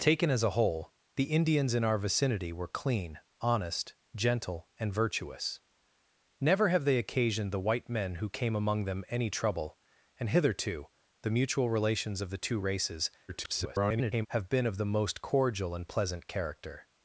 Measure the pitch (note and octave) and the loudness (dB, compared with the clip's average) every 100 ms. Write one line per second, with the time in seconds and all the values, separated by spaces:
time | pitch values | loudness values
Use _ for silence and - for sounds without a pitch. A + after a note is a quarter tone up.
0 | - D#3 E3 B2 G#2+ A#2 G#2+ D#2+ D#2+ _ | 4 4 2 4 2 4 2 0 -8 _
1 | _ - C3+ D#3 D#3+ D3 C3+ A#2 A2+ G#2+ | _ -4 2 2 4 2 2 2 2 2
2 | G2+ - C3+ G#2 F2 E2+ F2+ - C#3 A2+ | 0 2 2 0 -2 -6 -6 -4 -2 -2
3 | E2+ D2+ _ _ A#2+ A#2+ F2 - - _ | -2 -10 _ _ 0 0 0 -6 -8 _
4 | _ G2 A#2 A#2+ - E2+ - _ A2 G2 | _ -2 0 0 -2 -8 -10 _ -2 0
5 | A2+ - D2 C2+ - - _ _ _ _ | 0 -2 -8 -8 -8 -10 _ _ _ _
6 | _ _ _ _ C#3 F3+ G3+ F3 C#3+ B2+ | _ _ _ _ 2 4 4 4 4 2
7 | A2 C3 A#2+ G#2+ G2+ F#2+ F#2+ A#2+ - A#2 | 2 0 2 2 -2 0 0 0 -2 -4
8 | F#2+ E2+ G#2 - A#2 A2 G#2 G#2+ F#2+ F#2 | -2 -2 -4 -2 -2 0 0 0 0 -4
9 | - A#2+ A#2 - A2 E2+ D#2 - _ _ | -4 -2 -2 0 0 0 -6 -10 _ _
10 | _ _ A2+ D3 D3 G2+ A2 D#2+ C#2+ _ | _ _ 2 4 4 0 -4 -6 -8 _
11 | _ _ A2 A2+ C3 - B2 A2+ G#2+ A2 | _ _ 0 0 2 2 2 2 2 0
12 | A2 F#2+ F#2+ F#2+ - A2 F#2+ G2 - E2 | -2 -4 -4 -6 -2 -2 0 -2 -4 -4
13 | - _ - - - - - - G2+ A2+ | -6 _ -14 -12 -6 -6 -2 0 2 2
14 | A#2 A2+ A2+ A#2 F#2+ C3 A#2+ G2 G#2 G#2+ | 0 0 0 -2 0 2 2 0 0 2
15 | G#2 - - C#3 C3 G2+ F2+ F2 F2 - | 0 -2 0 2 2 0 -4 -4 -4 -2
16 | F#2+ F2 - G2 D#2+ D2 D#2+ D2 - _ | -2 -4 -6 -4 -4 -6 -14 -16 -20 _